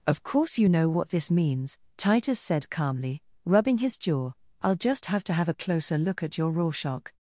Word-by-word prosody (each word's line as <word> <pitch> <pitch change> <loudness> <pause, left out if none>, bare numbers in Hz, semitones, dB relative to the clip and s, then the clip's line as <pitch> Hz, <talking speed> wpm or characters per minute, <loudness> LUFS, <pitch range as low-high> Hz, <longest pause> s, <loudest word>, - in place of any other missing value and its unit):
"Of - - +1
course 295 +2 +1
you 215 -3 +5
know 165 -4 +5
what 170 +2 -1
this 170 -5 0
means," 140 -6 0 0.2
Titus 230 +4 +2
said 155 -6 -1
calmly, 135 -2 -3 0.2
rubbing 215 +7 +4
his 255 -1 0
jaw. 135 -8 -2 0.3
"I'll 190 - +2
just 255 +6 0
have 205 0 -1
to 185 - -2
have 170 0 +1
a 165 - -3
closer 165 -4 0
look 175 +3 -2
at 160 - -5
your 160 0 0
Rorschach." 155 -5 -3
170 Hz, 200 wpm, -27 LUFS, 150-205 Hz, 0.3 s, you